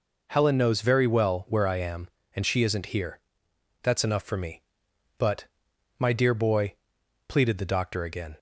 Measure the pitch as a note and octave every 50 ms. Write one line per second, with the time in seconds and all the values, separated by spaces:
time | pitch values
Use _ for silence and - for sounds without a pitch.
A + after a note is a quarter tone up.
0 | _ _ _ _ _ _ - D3 D3 D3 C#3 C3 B2 A#2 A2 - G#2+ A#2+ C3 C3+
1 | C3 A#2 A2+ A#2 G#2+ G2 F#2 F2+ F#2 - A2+ G#2+ G2+ F#2+ F#2 F#2 F2+ F2 E2+ F2
2 | F2 - _ _ _ _ _ G2+ G2+ - - B2+ A#2 G#2+ G#2+ G#2 - - - G#2
3 | F2+ D#2+ - _ _ _ _ _ _ _ _ _ _ _ _ _ - B2 A#2+ -
4 | - A2 G#2+ G2 - - G#2+ F#2+ F2+ E2 D#2 - _ _ _ _ _ _ _ _
5 | _ _ _ _ A#2+ G#2 G2+ - - _ _ _ _ _ _ _ _ _ _ _
6 | B2+ B2 B2 A2+ B2+ B2 A#2+ G#2 A2+ A2 A2 G#2+ G#2 G2 - _ _ _ _ _
7 | _ _ _ _ _ - - C#3+ C3 A2+ G#2+ F#2+ G2+ F2 G2 F#2 F2+ - - F2+
8 | E2+ E2+ E2 F2+ E2+ D2+ D2+ -